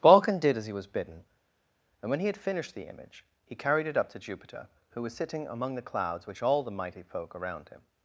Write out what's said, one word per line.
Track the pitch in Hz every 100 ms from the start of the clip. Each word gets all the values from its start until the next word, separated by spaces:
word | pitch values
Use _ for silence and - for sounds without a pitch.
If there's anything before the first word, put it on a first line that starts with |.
Vulcan | 151 196 202 190
did | 147 117
as | 107
he |
was | 101 92
bidden; | 107 85 82 - _ _ _ _ _ _ _
and | 107
when | 143
he | 202
had | 202
finished | - 185 -
the | 110 85
image, | - - - _ _
he | _
carried | 120 143 151 156
it | 143
up | -
to | 98
Jupiter, | - 95 - - - _ _
who | 120
was | 117
sitting | - 165 156 151
among | 113 127
the | 127
clouds | 120 110 90 85 -
which | 95
all | 120 147
the | 120
Mighty | 98 90 92
Folk | 87 90 82
around | 87 90 82 73
him. | - _ _